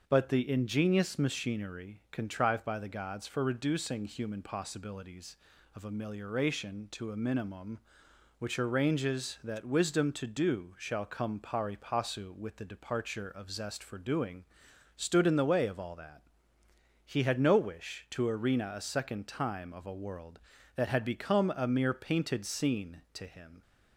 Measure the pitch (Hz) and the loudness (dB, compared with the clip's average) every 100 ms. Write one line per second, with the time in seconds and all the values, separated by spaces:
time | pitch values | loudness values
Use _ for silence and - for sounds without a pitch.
0 | _ 135 131 131 123 131 120 120 180 185 | _ 4 6 2 4 2 2 4 6 6
1 | 180 - 139 - 120 110 101 90 92 104 | 4 2 0 0 -2 -2 -4 -8 -12 -16
2 | _ - 110 - 117 113 - 107 101 104 | _ -6 -6 2 4 4 -2 -4 -4 -6
3 | 95 104 - 147 131 123 143 160 - 120 | -6 -8 -4 0 0 0 0 0 -2 -4
4 | 104 - 113 101 - 101 92 101 104 98 | -4 -6 -6 -6 -6 -6 -6 -10 -10 -10
5 | 92 90 - - _ - _ 104 104 107 | -12 -14 -16 -20 _ -20 _ -12 -8 -6
6 | 110 104 101 117 147 147 101 101 104 - | -6 -8 -2 0 2 0 -6 -10 -12 -8
7 | 113 104 120 131 101 95 95 113 _ - | -6 -2 2 2 0 -8 -10 -10 _ -20
8 | - - _ _ 120 - 120 131 143 156 | -20 -20 _ _ -4 0 2 4 4 4
9 | 135 131 120 - 113 110 120 143 170 151 | 2 0 -4 -8 -6 -6 0 2 4 4
10 | 147 139 120 110 175 113 90 92 - 110 | 2 0 -6 0 2 2 -4 -12 -4 -4
11 | 101 - 113 104 - 117 107 101 - 117 | -4 -2 -2 -2 -2 -2 -2 -6 0 0
12 | 110 - 95 92 107 - 95 101 - 117 | 0 -6 -10 -8 -10 -8 -14 -12 -4 -4
13 | 113 - 98 92 95 98 107 - - 98 | -2 -8 -8 -12 -10 -8 -6 -8 -12 -8
14 | 92 160 104 90 - - - - _ - | -2 0 0 -6 -18 -20 -20 -20 _ -8
15 | - 175 175 156 139 175 113 92 90 82 | 4 6 6 4 4 4 2 -2 -8 -10
16 | 78 73 _ _ _ _ _ _ _ _ | -14 -18 _ _ _ _ _ _ _ _
17 | - 143 131 127 143 208 113 85 - - | -2 2 2 4 8 6 4 -8 -12 -14
18 | - - 120 110 120 131 101 101 - 139 | -8 0 0 2 4 4 2 -4 -2 -4
19 | 131 104 98 - 131 98 87 87 90 95 | -2 -6 -8 -4 -2 -2 -8 -10 -10 -8
20 | 101 90 82 85 - - - - 117 127 | -6 -8 -10 -18 -20 -20 -10 -2 2 2
21 | 113 117 - 202 190 135 123 127 131 123 | 2 -4 4 4 4 2 2 4 2 0
22 | - 160 160 120 101 - 147 113 90 85 | 0 0 2 -2 -4 0 2 0 -4 -14
23 | _ - 92 95 82 87 _ _ _ | _ -14 -12 -14 -18 -20 _ _ _